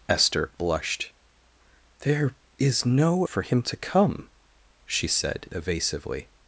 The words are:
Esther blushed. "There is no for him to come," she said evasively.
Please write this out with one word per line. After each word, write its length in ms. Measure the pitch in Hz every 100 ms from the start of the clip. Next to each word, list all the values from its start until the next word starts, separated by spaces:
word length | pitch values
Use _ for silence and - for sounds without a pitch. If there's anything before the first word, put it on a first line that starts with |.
| -
Esther 420 | 87 - 80 76 -
blushed. 540 | 87 78 - - - _ _ _ _ _ _ _ _ _
"There 360 | 143 147 139 - _ -
is 280 | 135 120
no 420 | 120 127 160 180
for 200 | 180 -
him 200 | - 120
to 140 | - -
come," 520 | - 185 190 - - _ _ _ _ _
she 220 | - - 80
said 400 | - 80 - -
evasively. 800 | - 80 85 - 76 - 67 - _